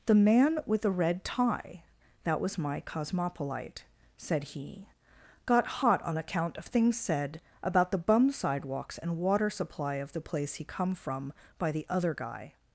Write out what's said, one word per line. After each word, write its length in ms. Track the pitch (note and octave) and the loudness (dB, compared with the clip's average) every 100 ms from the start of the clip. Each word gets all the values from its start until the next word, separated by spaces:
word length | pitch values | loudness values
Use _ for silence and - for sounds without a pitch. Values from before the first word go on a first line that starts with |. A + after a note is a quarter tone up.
| - | 6
"The 80 | |
man 420 | G#3+ G#3 A#3 C#4+ D#4+ | 6 8 6 6 2
with 160 | - G#3+ | 0 0
the 100 | G#3 | 0
red 360 | F3+ E3+ F3+ - | 2 0 0 -4
tie" 560 | - B3 F3+ - E3+ _ _ _ _ | 0 0 0 -8 -18 _ _ _ _
(that 160 | E3+ D#3 | -2 0
was 180 | F#3 - | 0 -2
my 220 | D3 D3 | -4 -4
cosmopolite), 1040 | - D#3+ D3+ F3+ F3 - C#3+ B2 A#2 - - _ _ _ | -6 -8 -4 -4 -4 -4 -6 -6 -10 -14 -20 _ _ _
said 400 | - D#3 C#3+ C#3+ | -4 -4 -4 -12
he, 320 | C#3+ - F#3+ _ _ _ - _ | -12 -14 -18 _ _ _ -20 _
"got 380 | - A#3+ - - | 2 2 2 0
hot 240 | B3+ F#3+ | 2 2
on 120 | - D#3+ | 0 -4
account 400 | - F#3 E3+ - | -4 -4 -4 -6
of 100 | |
things 360 | - A#3 A3+ A#3 | -2 2 2 2
said 400 | - D3 C#3+ D#3 _ _ | -2 -2 -2 -8 _ _
about 280 | - F3+ F3+ | 0 2 2
the 120 | F#3 | 0
bum 300 | E3 A3 C4+ | 4 6 4
sidewalks 640 | C#4 D#3+ C#3 C#3 C3+ - - | 2 -2 -2 -4 -8 -8 -8
and 200 | E3+ E3 | -4 -2
water 320 | F3+ G3+ G#3+ | 2 2 0
supply 440 | - F#3 - C#3+ | -2 -8 -4 -4
of 180 | C#3 C#3 | -4 -6
the 80 | E3 | -8
place 360 | - D#3 D3 - | -4 -4 -4 -8
he 100 | D#3 | -10
come 300 | - F#3 F#3 | -4 -2 -2
from 360 | - C3+ C3+ - - _ | -6 -6 -8 -12 -20 _
by 140 | E3 | -4
the 140 | D#3 - | -4 -2
other 240 | F#3 E3+ | 0 0
guy." 420 | C#3 A#2 A2 A#2+ _ _ | -2 -6 -8 -14 _ _